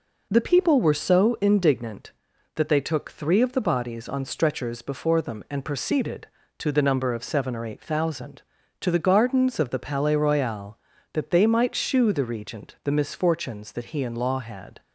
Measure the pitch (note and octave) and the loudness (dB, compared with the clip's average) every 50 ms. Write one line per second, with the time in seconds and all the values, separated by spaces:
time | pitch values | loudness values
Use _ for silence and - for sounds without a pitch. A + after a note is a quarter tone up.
0 | _ _ _ _ _ _ F#3+ A3+ A3+ - F4+ F4 F4+ F4 D4+ C4 F#3 D#3 D3 - | _ _ _ _ _ _ 2 2 4 6 4 4 6 4 2 4 4 2 2 2
1 | - - F3+ F3+ G3+ A#3 A#3+ - - G3+ G#3 G3+ E3+ D#3+ C#3 - A#2+ A2+ G#2+ - | 2 2 4 4 4 2 2 2 2 2 2 4 4 2 2 2 -4 -10 -10 -12
2 | - - _ _ _ _ _ _ _ _ _ - D3+ - D3+ D3 C#3 - D#3+ C#3+ | -16 -20 _ _ _ _ _ _ _ _ _ -4 0 2 0 0 0 0 -4 -4
3 | - - - - D3+ D3 F3+ G#3+ B3 B3 - C4 G#3+ F#3 C#3+ B2 A#2+ A#2+ A#2 A#2 | -4 -6 -14 -6 0 2 2 2 2 2 0 -2 0 0 0 0 -2 -4 -8 -8
4 | A#2 - A2+ C#3 C3+ - - - E3 D3+ - - C3 A#2 A#2+ A#2 - - C3+ - | -8 -6 -6 -6 -4 -6 -2 0 0 0 0 -2 -6 -6 -6 -6 -8 -10 -10 -4
5 | - D#3+ E3 E3 D3+ - A2+ G#2+ - _ C#3+ C#3+ C3 - D3 C3 - - C#4+ C#4+ | 0 0 0 0 0 -4 -8 -10 -10 _ -8 -6 -4 -6 -6 -6 -2 -2 -2 0
6 | A#3 C#3 G2+ - - _ _ _ _ _ _ _ - D3+ C3+ D3 C#3 C#3 C3+ C3 | 0 -2 -6 -10 -12 _ _ _ _ _ _ _ -4 0 2 2 2 4 2 2
7 | C3 B2+ A#2+ A#2 - - - D3 B2+ C3 B2 A#2 A#2 A2+ G#2+ - - - D#3 D#3 | 0 0 -2 -2 -4 -2 -2 -2 -2 -2 -4 -4 -6 -6 -8 -10 -6 -4 -2 -2
8 | D#3+ E3 D3+ - B2 - C#3+ - _ _ _ _ _ _ _ _ - F3+ E3 E3+ | -2 -2 -4 -6 -10 -12 -14 -18 _ _ _ _ _ _ _ _ -2 0 0 2
9 | - F#3+ F#3 G#3 A#3+ B3 C4+ B3+ B3+ B3+ - - D3 A#2+ - B2+ - - C#3+ C#3 | 2 4 4 4 4 4 2 2 2 2 2 0 -2 0 -2 -6 -4 -4 -2 0
10 | D3 D3+ D3+ D3 D3+ D3 D3 D3 C3 A#2 A2 G#2 G2+ G2+ A2 _ _ _ _ _ | 0 2 2 2 2 2 2 2 0 -2 -4 -6 -8 -12 -14 _ _ _ _ _
11 | _ _ - D#3 D3 _ - F3 G#3 A3 A3+ A#3 A#3+ A#3+ - - - - - C4 | _ _ -6 -6 -2 _ 2 4 4 4 4 2 2 0 0 -6 -4 0 2 2
12 | A#3+ G#3+ F3+ C#3+ C3 A2+ A#2+ G#2+ G#2 - - G2+ - - - _ _ C#3+ D3 D3 | 2 2 2 0 -2 -2 -4 -6 -6 -10 -10 -12 -12 -14 -20 _ _ 0 0 0
13 | C#3+ - - - F#3 F3 E3 D#3+ - C3+ A2 G#2 G#2+ - _ B2+ A#2 - - D3+ | 0 -2 -4 0 2 0 2 0 -4 -8 -8 -10 -12 -10 _ -10 -10 -6 -4 -4
14 | C3 A#2+ A#2 A#2 A#2+ B2+ C3 C3 A#2+ A2 G#2+ F#2+ - - - - _ _ | -4 -4 -2 -2 -2 -2 -2 -4 -6 -8 -12 -12 -14 -16 -18 -20 _ _